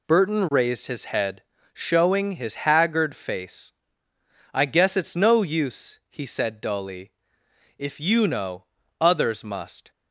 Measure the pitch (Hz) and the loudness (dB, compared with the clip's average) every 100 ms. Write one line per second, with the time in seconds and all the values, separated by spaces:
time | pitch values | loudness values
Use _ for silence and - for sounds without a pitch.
0 | - 165 196 214 180 139 123 123 - 120 | 4 2 4 0 2 2 2 -2 -6 -8
1 | - 110 98 95 _ _ _ - - 170 | -4 -2 -2 -6 _ _ _ -8 0 2
2 | 175 196 202 165 117 - 156 156 165 156 | 4 2 -2 -4 -6 -2 2 4 4 0
3 | 156 - - 101 90 - - _ _ _ | -2 -4 -6 -6 -6 -12 -14 _ _ _
4 | _ _ _ _ _ 127 143 147 190 196 | _ _ _ _ _ -2 2 4 4 2
5 | 165 170 208 233 175 160 139 - - - | -2 2 4 4 2 0 -2 -4 -10 -12
6 | _ - 139 - 117 110 110 101 98 92 | _ -10 -6 -2 -2 -2 -4 -4 -4 -10
7 | 95 _ _ _ _ _ _ _ 143 - | -14 _ _ _ _ _ _ _ -8 -4
8 | 160 226 208 117 95 92 _ _ _ _ | 0 2 2 0 -4 -8 _ _ _ _
9 | 165 165 123 110 107 98 87 - - _ | 2 4 0 -2 -6 -8 -8 -12 -16 _
10 | _ | _